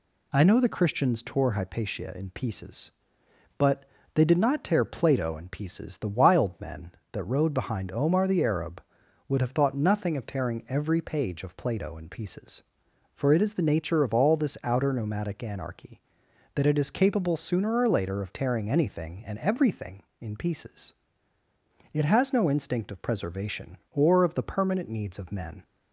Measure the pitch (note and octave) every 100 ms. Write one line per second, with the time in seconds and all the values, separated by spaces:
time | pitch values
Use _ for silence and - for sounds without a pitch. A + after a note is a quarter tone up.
0 | _ _ _ C#3 E3+ A#3 A#3+ - E3+ -
1 | C3 A2+ - C#3 C3 G2+ F#2 - G#2+ -
2 | F#2 F#2 F#2+ - A#2+ - - - - _
3 | _ _ _ _ _ _ C#3 C3+ - _
4 | _ - D#3 E3+ A3+ D4 - D#3 A2+ -
5 | E3 B2 E2 D#2+ E2+ - F#2 - E2+ -
6 | G#2+ G#2 D3+ F3+ G2 - E2 D#2 E2 _
7 | _ G#2 F2 C3+ D#3+ C#3 - G#2 F#2+ G2
8 | D3+ F#3 F#3+ F#3+ B2 F2+ D#2+ E2 _ _
9 | _ _ _ C3+ B2+ - C#3 C3+ D#3+ G#3
10 | F3+ D3 - C3+ B2+ A#2 - C#3 D3+ E3
11 | - D#3 A2 E2+ F2+ - B2 A2+ D2+ D#2+
12 | E2 - G#2 - - - _ _ _ _
13 | _ _ C#3+ D#3+ G#3 - D#3 D#3 - D#3+
14 | C3 A#2+ C#3+ D#3+ D3+ - B2 B2 C#3 B2+
15 | G#2+ G#2 G#2 G2 A2 G2+ E2 - - A2
16 | _ _ _ _ _ - C#3+ D3 C#3 -
17 | F#3+ G3 F3+ D#3+ - F3+ G#3 A#3 B3 C#3
18 | F#2+ G2 F#2+ - C3+ A#2+ G#2 D3 D3+ -
19 | E2 F2+ - G#2 D#3 A#3+ C4 - - F#2+
20 | _ _ A2+ G#2 E3+ D#3+ - - - _
21 | _ _ _ _ _ _ _ _ - D#3
22 | C#3+ A3 C4+ B3+ F3 D3 - A#2+ G#2 G2
23 | - G#2+ F2 F2 G#2 - - - _ C#3+
24 | D3+ F3+ F3 - - - F#3+ F#3+ C3+ A2
25 | G2+ - F2+ G2 E2 E2+ - _ _